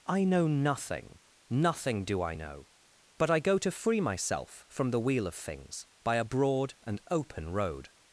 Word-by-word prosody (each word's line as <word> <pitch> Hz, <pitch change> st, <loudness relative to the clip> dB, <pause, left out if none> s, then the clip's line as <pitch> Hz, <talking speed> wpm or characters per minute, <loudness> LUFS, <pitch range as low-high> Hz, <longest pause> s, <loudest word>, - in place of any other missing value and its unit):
I 185 Hz, +1 st, +2 dB
know 180 Hz, -3 st, +5 dB
nothing, 145 Hz, -3 st, -1 dB, 0.3 s
nothing 130 Hz, -, +1 dB
do 95 Hz, -2 st, 0 dB
I 85 Hz, -1 st, -2 dB
know, 75 Hz, -4 st, -11 dB, 0.5 s
but 160 Hz, +1 st, +3 dB
I 160 Hz, -1 st, +6 dB
go 195 Hz, +4 st, +4 dB
to 190 Hz, -, 0 dB
free 225 Hz, +4 st, +1 dB
myself 100 Hz, -, -2 dB
from 130 Hz, -3 st, -1 dB
the 120 Hz, -, +2 dB
Wheel 125 Hz, -4 st, +1 dB
of 85 Hz, -, -6 dB
Things 70 Hz, +2 st, -9 dB, 0.2 s
by 115 Hz, 0 st, +3 dB
a 115 Hz, -, +2 dB
broad 135 Hz, +3 st, +1 dB
and 105 Hz, -2 st, -5 dB
open 115 Hz, -, -3 dB
road." 90 Hz, -10 st, -3 dB
130 Hz, 175 wpm, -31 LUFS, 95-160 Hz, 0.5 s, I